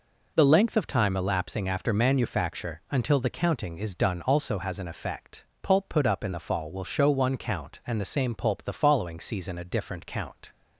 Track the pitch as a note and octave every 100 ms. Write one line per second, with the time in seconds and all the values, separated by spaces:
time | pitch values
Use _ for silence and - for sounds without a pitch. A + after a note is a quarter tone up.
0 | _ _ _ - C#3+ D#3+ A3+ A3 - B2+
1 | G#2 F#2+ F#2 F#2+ - A2 F#2+ F#2 - G#2
2 | B2 C#3 A#2+ G#2+ E2+ - F2 D#2 _ C3+
3 | A#2 C#3+ A#2+ - F3 D3+ F#2 E2+ G#2 F2+
4 | G#2 F2 G#2 D3 - G2 F#2+ F2+ F2 -
5 | F#2+ - _ - _ _ - F#3+ - D#3
6 | B2+ G2 G2 E2+ - F2+ D#2 F#2+ F#2 -
7 | C#3+ C3+ B2+ C3+ - F2+ C#2 - - A2+
8 | G2+ D3 B2+ A2+ A#2+ G2 - - D3 C#3
9 | F2 E2 - G2+ F2 F2 F2 A2+ - F2
10 | - A2 E2+ - - _ _